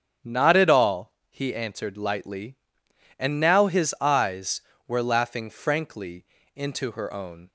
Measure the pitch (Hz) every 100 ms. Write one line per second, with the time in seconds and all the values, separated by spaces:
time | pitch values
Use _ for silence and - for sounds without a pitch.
0 | _ _ 120 120 147 180 180 139 110 92
1 | 107 _ _ - 135 104 113 - 107 98
2 | 104 104 - 98 110 - _ _ _ _
3 | _ _ 135 147 156 190 202 180 156 -
4 | 143 139 104 92 95 - _ _ - 120
5 | 120 120 120 120 110 - - 151 156 113
6 | 92 87 _ _ _ - 143 135 127 110
7 | 104 101 92 85 90